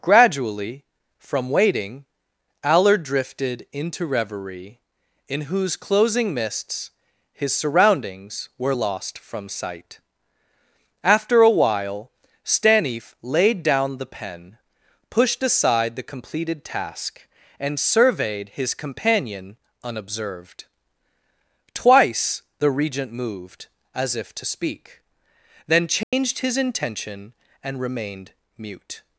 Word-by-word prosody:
Gradually, 135 - +4 0.3
from 130 -2 -4
waiting 140 - +1 0.6
Allard 180 +6 +5
drifted 135 -2 -4
into 165 +4 -5
reverie, 100 -4 -5 0.5
in 140 +3 -4
whose 185 +4 -2
closing 215 0 +1
mists 115 -5 -4 0.4
his 140 -2 -2
surroundings 150 - +2
were 130 +2 -1
lost 100 -7 -3
from 100 -1 -11
sight. 90 -3 -9 1.0
After 215 +4 +5
a 225 - +10
while 105 - 0 0.3
Stanief 145 - +3
laid 175 - +2
down 135 -2 +1
the 135 - -7
pen, 90 -4 -13 0.5
pushed 245 +3 +2
aside 115 - +3
the 130 - -9
completed 155 +3 -6
task, - - -7 0.3
and 140 +1 -3
surveyed 110 - +2
his 130 -3 -2
companion 125 - -2 0.3
unobserved. 105 -5 -8 1.1
Twice 250 - +5 0.2
the 145 -1 +3
Regent 135 -2 -3
moved 105 -7 -9 0.3
as 130 -2 -2
if 110 -4 -8
to - - -8
speak, - - -6 0.7
then 170 +1 +4
changed 250 +8 0
his 255 -1 -1
intention 110 - -4 0.3
and 135 -1 -7
remained 105 -6 -7 0.3
mute. 105 -4 -12
135 Hz, 105 wpm, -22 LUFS, 105-180 Hz, 1.1 s, a